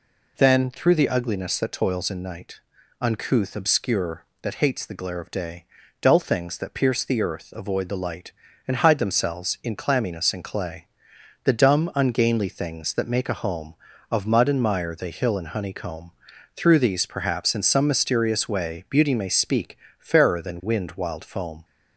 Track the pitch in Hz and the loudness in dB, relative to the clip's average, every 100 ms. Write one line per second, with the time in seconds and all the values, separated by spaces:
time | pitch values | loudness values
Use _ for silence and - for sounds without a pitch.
0 | _ _ _ - 135 131 127 - 175 165 | _ _ _ 4 6 6 2 0 2 4
1 | 143 127 120 98 92 - 113 - 104 92 | 4 2 0 -4 -4 -4 -4 0 -2 0
2 | - 92 92 85 - - _ _ _ _ | -4 -6 -6 -10 -14 -20 _ _ _ _
3 | 120 110 - 123 98 107 92 - - 107 | -2 -2 0 0 0 -6 -2 -2 0 -2
4 | 87 85 _ _ 107 - 139 - - 92 | -2 -6 _ _ -8 0 -2 -2 -10 -8
5 | 92 87 85 98 85 85 _ - - _ | -6 -6 -6 -6 -6 -10 _ -20 -20 _
6 | 131 160 - 95 87 - 92 - 135 127 | 4 4 4 -2 -2 -8 -10 0 0 0
7 | - 120 95 80 - 107 101 95 90 98 | -2 -2 0 -4 -10 -10 -2 -2 -2 -4
8 | 90 85 - _ - _ - 131 160 151 | -4 -6 -14 _ -20 _ -6 2 4 4
9 | 104 - 90 85 90 - 120 104 - 135 | 0 0 -2 -4 -8 -6 -6 -6 -2 0
10 | 101 82 - 92 - 104 87 85 _ _ | -2 -2 -4 -4 -6 -4 -4 -8 _ _
11 | _ - - _ - 117 135 147 165 143 | _ -20 -20 _ 0 4 4 4 0 0
12 | 131 117 117 117 95 - 87 80 80 - | 0 2 2 2 -2 -4 -8 -6 -6 -4
13 | 113 123 127 113 104 85 78 - - - | -2 -2 -2 -4 -4 -4 -8 -18 -20 -20
14 | _ 113 101 113 123 139 117 95 85 82 | _ -2 4 4 4 2 0 0 -2 -6
15 | 90 - 123 101 82 113 101 - 98 80 | -8 -2 0 0 -4 -6 -6 -6 -8 -10
16 | 85 _ - - - - 170 156 123 92 | -14 _ -20 -20 -20 0 4 6 4 0
17 | - 101 98 85 - 107 - 135 147 139 | -6 -4 -4 -2 -2 -2 2 2 4 0
18 | - 120 113 107 - 101 82 82 - 139 | 0 2 2 0 -2 -2 -2 -6 0 2
19 | 151 123 95 - - 131 - - - _ | 2 2 0 -2 0 -2 -2 -16 -20 _
20 | - 160 131 87 87 87 95 113 87 95 | 2 4 4 2 -4 -6 -2 -2 -2 -4
21 | 87 80 - 101 85 78 - _ _ | -4 -4 -6 -6 -6 -8 -18 _ _